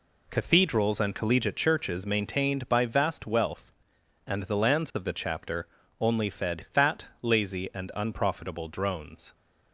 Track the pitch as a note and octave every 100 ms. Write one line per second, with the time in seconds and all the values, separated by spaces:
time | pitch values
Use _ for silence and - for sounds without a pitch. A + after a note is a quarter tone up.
0 | _ _ _ - - F3 F#3 A2+ G#2 G#2
1 | G2+ - A2 B2+ A2 - - D#3+ - F#2
2 | G2+ G#2 G#2 C#3 C#3 C#3 B2 A#2+ A#2+ C3
3 | D3+ - - A2+ F2+ D#2+ - _ _ _
4 | _ _ - G2 - G#2 A2 D3+ E3 G#2
5 | F#2 E2 F2 E2 - E2+ - _ _ _
6 | A2+ A2+ G#2+ - F#2 F2 - - C#3+ D#3+
7 | - _ A#2 A2+ G2 F#2 F#2 F#2 F#2 -
8 | A2 - G2+ - F#2+ E2 E2 E2+ G2 F2
9 | D#2 D#2 - _ _ _ _